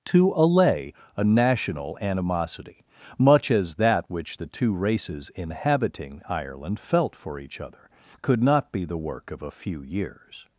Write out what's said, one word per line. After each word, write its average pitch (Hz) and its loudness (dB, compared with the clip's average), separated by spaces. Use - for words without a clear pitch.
To 180 4
allay 160 4
a 104 0
national 104 2
animosity 90 -4
much 139 6
as 92 0
that 110 2
which 85 -8
the 85 -8
two 113 -2
races 101 -4
inhabiting 85 -4
Ireland 73 -6
felt 165 0
for 73 -10
each 69 -16
other - -14
could 120 2
not 139 2
be 95 -4
the 85 -6
work 73 -8
of - -10
a 73 -8
few 80 -8
years. - -8